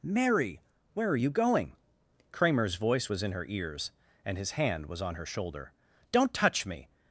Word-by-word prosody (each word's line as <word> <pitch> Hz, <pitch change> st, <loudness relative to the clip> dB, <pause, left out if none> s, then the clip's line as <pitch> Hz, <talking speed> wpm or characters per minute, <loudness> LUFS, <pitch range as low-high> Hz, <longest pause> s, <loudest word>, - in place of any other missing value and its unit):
"Mary! 240 Hz, +7 st, +2 dB, 0.3 s
Where 220 Hz, -1 st, 0 dB
are 140 Hz, -, +3 dB
you 130 Hz, +3 st, +2 dB
going?" 230 Hz, +10 st, +2 dB, 0.6 s
Kramer's 120 Hz, -, +3 dB
voice 115 Hz, +2 st, +1 dB
was 105 Hz, 0 st, -2 dB
in 100 Hz, -3 st, -2 dB
her 90 Hz, -2 st, -5 dB
ears, 85 Hz, -8 st, -5 dB, 0.3 s
and 100 Hz, -1 st, -4 dB
his 100 Hz, +1 st, -3 dB
hand 105 Hz, -, 0 dB
was 85 Hz, +3 st, -8 dB
on 90 Hz, -3 st, -4 dB
her 85 Hz, -1 st, -9 dB
shoulder. 85 Hz, -, -7 dB, 0.4 s
"Don't 250 Hz, +2 st, +4 dB
touch -, -, +3 dB
me!" -, -, -10 dB
105 Hz, 175 wpm, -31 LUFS, -, 0.6 s, Don't